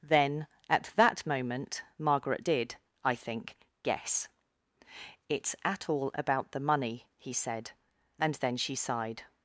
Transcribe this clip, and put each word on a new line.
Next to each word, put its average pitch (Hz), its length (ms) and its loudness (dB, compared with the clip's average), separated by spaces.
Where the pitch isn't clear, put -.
Then, 147 440 4
at - 260 2
that - 300 6
moment, 131 580 -4
Margaret 143 500 2
did, 127 320 0
I 127 120 2
think, - 400 -8
guess. - 440 -2
"It's - 340 -2
at 98 260 -4
all 135 240 0
about 135 380 0
the 139 80 -4
money," 135 580 0
he 127 160 -10
said, 113 380 -6
and 156 180 0
then 123 220 -2
she 135 180 -4
sighed. 113 480 -4